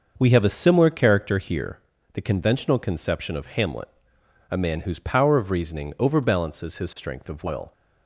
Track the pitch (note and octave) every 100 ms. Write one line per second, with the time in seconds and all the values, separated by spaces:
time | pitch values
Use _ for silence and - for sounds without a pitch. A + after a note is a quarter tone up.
0 | _ - B2+ A#2+ G2 - E3+ F3 D#3+ D#3
1 | A#2+ G2+ - G2 - D#2+ G#1+ - _ _
2 | _ - - G2 G#2+ C3 - B2+ - E2
3 | - E2 - D#2 - - G2 A1+ - _
4 | _ _ _ _ _ F#2 F2 D#2+ F2 E2
5 | - B2+ C#3+ D3 G2 F#2 D#2+ D#2 D2 -
6 | C3 D#3 A#2+ F#2 D#2+ - E2 - F2+ -
7 | - C2 - D2 F2+ C2 G1+ _ _ _